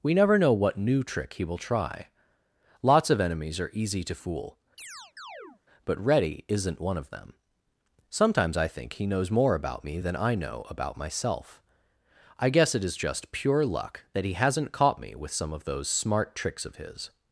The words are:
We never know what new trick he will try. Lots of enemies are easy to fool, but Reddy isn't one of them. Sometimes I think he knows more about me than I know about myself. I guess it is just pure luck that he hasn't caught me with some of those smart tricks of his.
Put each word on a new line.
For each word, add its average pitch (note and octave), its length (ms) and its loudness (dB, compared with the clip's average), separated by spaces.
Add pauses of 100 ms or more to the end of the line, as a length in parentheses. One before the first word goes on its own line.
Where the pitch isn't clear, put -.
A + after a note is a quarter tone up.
We D#3 100 2
never G3+ 260 6
know D3+ 140 8
what G2+ 240 4
new B2 260 2
trick - 300 -6
he - 100 -4
will E2+ 140 -2
try. F#2 500 -2 (760)
Lots C#3+ 280 6
of A#2+ 120 6
enemies D#2+ 380 -2
are F2 140 -2
easy G2+ 320 -2
to F2+ 100 -4
fool, - 420 -8 (1300)
but F2+ 180 -2
Reddy G#2 460 2
isn't F#2+ 320 0
one F2+ 160 -2
of D2 120 -6
them. G1+ 240 -14 (760)
Sometimes G#2 480 2
I E2 100 2
think B1+ 260 -10
he G2+ 140 -4
knows F#2+ 240 0
more A#2 240 4
about C2+ 300 -6
me D2+ 160 -6
than F2+ 180 -2
I A#2 180 0
know D#2 360 -6
about - 260 -6
myself. D#2 680 -6 (760)
I B2+ 100 2
guess D3+ 260 4
it G#2 100 0
is F2 120 -2
just - 360 -6
pure C#3+ 340 0
luck C#2+ 380 -6 (100)
that F#2+ 100 -2
he G2 80 -2
hasn't C3 400 0
caught - 260 4
me G#1 160 -14
with D2 180 -10
some D#2 200 -4
of D2+ 120 -10
those C#2 240 -4
smart - 460 0
tricks - 300 -6
of - 120 -12
his. - 340 -14 (220)